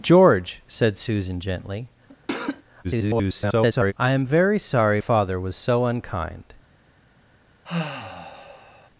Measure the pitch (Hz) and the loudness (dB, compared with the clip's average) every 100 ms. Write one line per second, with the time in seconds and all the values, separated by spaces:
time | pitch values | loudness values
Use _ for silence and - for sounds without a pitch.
0 | 208 175 185 104 90 - - - 117 98 | 6 8 8 4 -2 -14 -14 0 0 0
1 | - 104 92 92 95 90 95 98 127 _ | -4 -2 -4 -6 -6 -8 -8 -12 -12 _
2 | _ - - - - - _ - - 117 | _ -14 -8 -6 -6 -10 _ -10 -4 0
3 | 104 113 98 - 104 113 117 110 98 - | 0 2 0 0 0 2 2 2 0 0
4 | 123 135 127 156 190 208 - 127 107 104 | 0 0 2 2 2 0 0 2 2 2
5 | - 113 95 92 92 90 - 120 123 120 | 2 0 2 -2 -4 -6 0 0 0 -2
6 | - 92 80 - - - _ _ _ _ | -6 -8 -8 -10 -20 -20 _ _ _ _
7 | _ _ _ _ _ _ - 170 151 135 | _ _ _ _ _ _ -8 -6 -6 -10
8 | 107 - - - - - - - - | -14 -16 -18 -20 -20 -20 -20 -20 -20